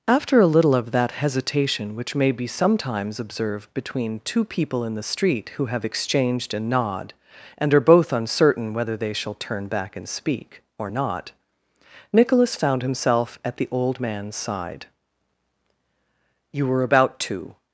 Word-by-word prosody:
After 255 +1 +5
a 200 - +8
little 160 -3 +5
of 120 -2 0
that 125 -1 +1
hesitation 135 -5 -1
which 120 +5 -7
may 135 -1 +3
be 125 -1 -6
sometimes 120 - -1
observed 105 -2 -6
between 115 -4 -5
two 230 - 0
people 150 - -3
in 110 -1 -5
the 105 - -7
street 125 - -1
who 140 - -2
have 120 -2 -4
exchanged 125 +1 -1
a 105 - -3
nod, 110 -4 -2 0.4
and 150 -1 0
are 145 - +8
both 165 0 +7
uncertain 115 -1 +2
whether 115 -1 -3
they 110 -1 -4
shall 105 0 -4
turn 100 -3 -6
back 100 -1 -5
and - - -11
speak, - - -5
or - - -6
not, - - -4 0.8
Nicholas 245 +1 +5
found 135 -4 0
himself 125 -2 0
at 120 0 -5
the - - -2
old 125 +1 -2
man's 105 -3 -6
side. 95 -6 -6 1.7
'You 140 -1 -2
were 130 0 +1
about 130 0 +4
to - - -6
125 Hz, 160 wpm, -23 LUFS, 110-140 Hz, 1.7 s, a